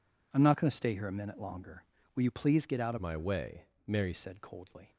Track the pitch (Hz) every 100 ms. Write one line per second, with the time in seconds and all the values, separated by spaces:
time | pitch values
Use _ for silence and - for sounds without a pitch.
0 | _ _ _ 139 147 147 143 - 120 98
1 | 101 98 101 - 98 90 87 80 _ _
2 | _ - 123 - 147 156 - 127 117 117
3 | 85 80 85 95 57 50 _ _ - 104
4 | 95 87 95 95 - 95 90 85 95